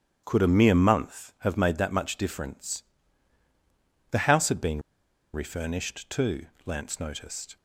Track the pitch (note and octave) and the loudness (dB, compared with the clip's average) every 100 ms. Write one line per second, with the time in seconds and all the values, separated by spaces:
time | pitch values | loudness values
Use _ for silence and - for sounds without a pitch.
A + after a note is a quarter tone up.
0 | _ _ - A2+ F#2 F#2 A2+ F2+ F#2+ G2+ | _ _ -2 2 4 6 6 6 6 4
1 | - - - _ G#2 F#2+ F2+ E2 F#2+ F#2+ | 0 -16 -20 _ -4 0 0 0 -2 -2
2 | D#2+ - F#2+ - C#2+ - - - _ _ | -4 -6 -6 -6 -10 -10 -12 -12 _ _
3 | _ _ _ _ _ _ _ _ _ _ | _ _ _ _ _ _ _ _ _ _
4 | _ A2 - D3+ - F#2 E2+ D2+ - _ | _ -2 4 2 2 -2 -2 -4 -8 _
5 | _ _ _ D#2 D2 F2 D#2+ F2 - - | _ _ _ -10 -8 -6 -6 -4 -6 -12
6 | - - B2+ D2 C#2+ _ - D#2 D2 - | -8 -2 -2 -2 -10 _ -8 -8 -8 -10
7 | D#2 D2 - - - - | -10 -10 -12 -14 -14 -20